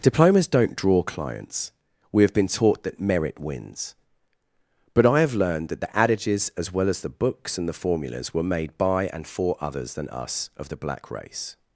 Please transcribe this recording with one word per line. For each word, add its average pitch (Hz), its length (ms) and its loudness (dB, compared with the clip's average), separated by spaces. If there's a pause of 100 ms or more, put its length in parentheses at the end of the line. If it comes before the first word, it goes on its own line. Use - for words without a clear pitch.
Diplomas 175 460 6
don't 123 280 2
draw 92 280 4
clients. 60 680 -8 (400)
We 104 120 6
have 98 100 4
been 98 140 2
taught - 340 2
that - 180 -8
merit 90 380 0
wins. 64 560 -10 (1000)
But 117 100 6
I 135 140 6
have 147 160 2
learned 85 340 0
that 82 100 -6
the - 160 -6
adages, 104 640 2
as 87 160 -6
well 92 160 2
as 92 120 -2
the 78 80 -8
books - 500 -4
and 85 100 -2
the 82 40 -6
formulas 71 600 -4
were 82 80 0
made 82 380 -2
by 95 340 0
and 80 140 -12
for 90 340 -2
others 67 320 -6
than 73 160 -8
us - 480 -8
of 71 120 -12
the 82 60 -8
black - 360 -10
race. - 440 -12 (200)